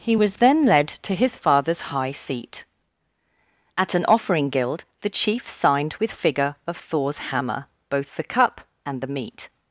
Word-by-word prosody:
He 230 -1 +2
was 210 -2 +2
then 280 +6 +6
led 155 - +5
to 195 - -5
his 245 +6 +1
father's 155 +4 +1
high 135 -1 -2
seat. 130 -4 -6 1.1
At 185 0 +1
an 175 -1 +1
offering 185 -10 +3
guild, 135 +3 -2 0.2
the 205 - -2
chief 215 +3 +2
signed 145 +2 +1
with 225 +1 -1
figure 140 0 0
of 170 - -5
Thor's 145 -3 -2
hammer 135 +1 -4 0.2
both 140 0 -3
the - - -3
cup - - +1 0.2
and 135 -3 -6
the 135 - -5
meat. 140 -3 -8
150 Hz, 165 wpm, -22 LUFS, 140-205 Hz, 1.1 s, then